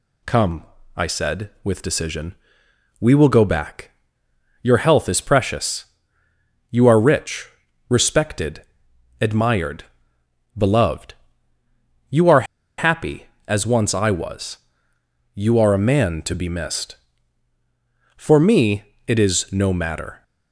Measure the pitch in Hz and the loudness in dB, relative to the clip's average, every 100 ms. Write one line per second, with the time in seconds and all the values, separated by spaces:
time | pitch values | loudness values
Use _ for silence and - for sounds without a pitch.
0 | _ _ - 120 98 80 - - - - | _ _ -2 0 0 -4 -14 -20 -16 -8
1 | 85 - 78 87 104 _ 98 92 90 - | -6 -4 -6 -6 -10 _ -8 -8 -8 -6
2 | 82 80 80 - _ _ _ _ _ _ | -8 -8 -12 -14 _ _ _ _ _ _
3 | 113 143 147 117 104 80 76 - - _ | 2 4 6 4 2 0 -6 -16 -20 _
4 | _ _ _ _ _ _ 120 117 160 143 | _ _ _ _ _ _ 0 2 4 2
5 | - 90 - 139 - 73 - - - _ | 2 -6 0 0 0 -8 -8 -10 -14 _
6 | _ _ _ _ _ _ _ 120 120 113 | _ _ _ _ _ _ _ 4 6 6
7 | 117 147 - - - _ _ _ _ 120 | 4 0 -4 -14 -16 _ _ _ _ 0
8 | - 156 151 - 76 - _ _ _ _ | 0 -2 -4 -8 -10 -10 _ _ _ _
9 | _ _ 113 107 117 107 73 73 - _ | _ _ -2 0 0 -2 -4 -10 -20 _
10 | _ _ _ _ _ 104 101 110 95 67 | _ _ _ _ _ -4 0 2 0 -2
11 | - - _ _ _ _ _ _ _ _ | -12 -20 _ _ _ _ _ _ _ _
12 | _ 139 175 143 110 _ _ - 165 160 | _ 0 4 4 2 _ _ -4 -2 -2
13 | 73 71 - _ - 107 107 117 104 95 | -8 -12 -18 _ -4 -4 0 0 0 -2
14 | 110 90 78 - - - _ _ _ _ | -2 -2 -6 -12 -16 -16 _ _ _ _
15 | _ _ _ - 107 117 107 98 107 147 | _ _ _ -4 0 2 2 2 2 0
16 | 98 80 - 85 87 87 76 - - - | 0 -4 -8 -8 -6 -6 -8 -10 -12 -18
17 | _ _ _ _ _ _ _ _ _ _ | _ _ _ _ _ _ _ _ _ _
18 | _ _ - 151 175 220 110 101 _ _ | _ _ 2 4 6 4 2 -2 _ _
19 | - 113 101 87 - 98 98 92 82 76 | -4 0 2 0 -4 -2 0 -2 -4 -8
20 | - - _ _ _ | -12 -18 _ _ _